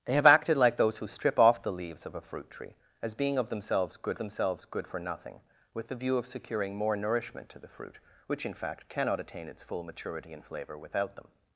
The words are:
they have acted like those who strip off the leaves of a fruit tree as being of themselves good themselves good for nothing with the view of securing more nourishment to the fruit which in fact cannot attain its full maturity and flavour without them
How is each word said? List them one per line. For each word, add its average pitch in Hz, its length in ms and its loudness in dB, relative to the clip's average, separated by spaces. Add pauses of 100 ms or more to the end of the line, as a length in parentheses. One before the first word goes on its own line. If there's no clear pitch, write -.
they 123 100 0
have 143 100 2
acted 151 320 8
like 123 200 6
those 113 200 4
who 110 100 -6
strip - 300 0
off 117 240 8
the 104 100 -2
leaves 87 360 -8
of 85 80 -10
a 82 60 -6
fruit - 280 -10
tree - 240 -12 (300)
as 110 100 -4
being 139 240 0
of 117 120 0
themselves 101 480 -2
good 95 200 -4
themselves 101 480 -4
good 95 200 -6
for - 140 -8
nothing 85 420 -8 (320)
with 113 140 -8
the 131 80 -8
view 127 240 0
of 120 80 -4
securing 104 480 -4
more 107 220 0
nourishment 104 540 -4
to - 80 -16
the - 100 -16
fruit - 300 -14 (280)
which 147 180 -4
in 104 80 -4
fact 80 340 -8
cannot 117 340 -2
attain 85 280 -10
its - 140 -14
full 90 200 -6
maturity 82 480 -10
and 76 140 -14
flavour 76 320 -10
without 95 400 -4
them - 140 -16 (260)